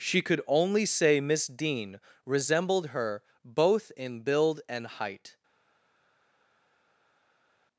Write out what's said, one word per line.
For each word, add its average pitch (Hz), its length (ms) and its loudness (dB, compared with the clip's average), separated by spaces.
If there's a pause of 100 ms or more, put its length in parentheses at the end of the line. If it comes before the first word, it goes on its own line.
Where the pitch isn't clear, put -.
She - 200 2
could 156 240 0
only 190 400 2
say 151 340 4
Miss 151 240 0
Dean 123 540 -6 (260)
resembled 160 640 0
her 113 340 -4 (240)
both 165 500 2
in 123 260 -8
build 147 460 0
and 120 200 -8
height. - 500 -10 (2500)